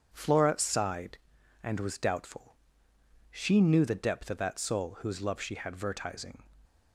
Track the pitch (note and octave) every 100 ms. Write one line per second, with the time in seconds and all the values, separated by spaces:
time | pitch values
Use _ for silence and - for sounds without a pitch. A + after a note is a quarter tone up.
0 | _ - - D3+ D3+ - - A#2+ G2+ F2
1 | F#2 - _ _ _ _ A#2+ G#2 G2+ -
2 | G#2+ F2+ - - - _ _ _ _ _
3 | _ - _ - - G#3 F3 D#3+ C3 G2
4 | A#2 F2+ - F#2+ F#2+ - - G#2+ F2 G2+
5 | A2+ F#2 G2+ F#2 - G#2 F#2+ F2+ G2+ F#2+
6 | F2+ - F2+ - - - _ _ _